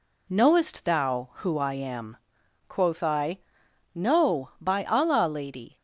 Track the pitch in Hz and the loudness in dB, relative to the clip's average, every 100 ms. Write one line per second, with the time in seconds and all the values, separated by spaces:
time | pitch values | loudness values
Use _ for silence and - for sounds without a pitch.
0 | _ _ _ 185 262 339 - - - 160 | _ _ _ 4 6 6 2 -4 0 0
1 | 135 123 127 - 190 151 139 135 135 123 | 0 -2 -6 -6 -2 0 -2 -2 -4 -6
2 | 110 - _ _ _ _ _ - 180 160 | -8 -14 _ _ _ _ _ 0 0 0
3 | 160 151 147 190 _ _ _ _ _ 170 | -2 0 -2 -6 _ _ _ _ _ -6
4 | 196 330 285 156 131 _ 165 196 - 233 | 0 2 2 0 -4 _ -4 -2 0 0
5 | 330 269 170 151 139 135 117 _ | 2 2 0 -2 -8 -10 -16 _